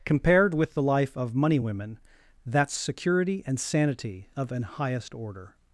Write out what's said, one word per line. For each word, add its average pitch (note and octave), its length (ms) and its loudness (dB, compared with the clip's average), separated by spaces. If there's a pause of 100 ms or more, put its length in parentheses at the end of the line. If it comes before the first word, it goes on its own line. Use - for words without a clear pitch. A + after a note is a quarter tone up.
"Compared F3+ 480 6
with D#3 200 0
the D3+ 80 0
life C#3 340 2
of B2 200 -4
money D3 240 4
women G#2+ 400 -4 (480)
that's C#3 300 0
security F3+ 720 -2
and C3 140 -2
sanity B2 760 -2
of C3+ 140 -4
an B2 120 -4
highest B2+ 520 -6
order. G2 420 -12 (180)